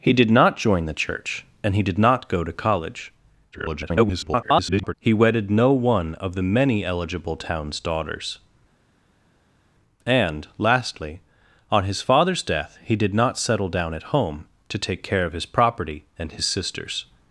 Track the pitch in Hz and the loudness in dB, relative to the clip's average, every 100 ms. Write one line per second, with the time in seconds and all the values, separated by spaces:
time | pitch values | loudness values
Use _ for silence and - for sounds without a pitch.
0 | - 123 113 117 180 - 113 92 80 76 | 4 4 6 6 6 4 2 2 0 -4
1 | - - - - - _ 110 101 98 87 | -6 -6 -10 -12 -14 _ -2 0 0 4
2 | 110 127 - 90 82 - 113 95 80 - | 4 2 0 -4 -4 -2 -2 -2 -4 -12
3 | - _ _ _ _ - - 76 80 85 | -18 _ _ _ _ -12 -8 -8 -2 2
4 | 110 90 - 78 - 156 - 98 92 - | 2 0 -2 -4 2 0 2 -2 -2 -2
5 | 120 107 113 113 101 104 123 135 120 107 | 0 4 4 4 0 4 4 4 2 2
6 | 82 80 98 90 92 110 139 107 92 87 | 0 -6 -6 -2 0 2 2 0 -2 -4
7 | 82 87 82 80 - 82 76 - 85 80 | -4 -6 -6 -8 -4 -6 -4 -6 -4 -4
8 | 76 78 - - _ _ _ _ _ _ | -4 -8 -10 -14 _ _ _ _ _ _
9 | _ _ _ _ _ _ _ _ _ _ | _ _ _ _ _ _ _ _ _ _
10 | - 127 90 76 - - 107 127 113 - | 0 2 2 -4 -10 -2 2 2 0 -10
11 | 76 78 _ _ _ _ _ 107 95 98 | -12 -12 _ _ _ _ _ 0 2 -4
12 | - 135 175 180 - 78 73 - - 110 | 2 4 4 -2 -2 -4 -4 -14 -4 0
13 | 104 104 123 - - 107 95 90 85 80 | 2 2 0 -2 -2 -2 0 -2 -4 -6
14 | - 147 92 76 - _ _ 107 - 92 | -2 -2 -2 -6 -14 _ _ -8 -6 -6
15 | - 98 87 82 - - 117 - 78 76 | -2 -2 -2 -4 -4 2 2 0 -10 -10
16 | _ - 82 - - 98 87 - - - | _ -12 -10 -6 -4 -4 -6 -10 -10 -10
17 | - _ _ | -12 _ _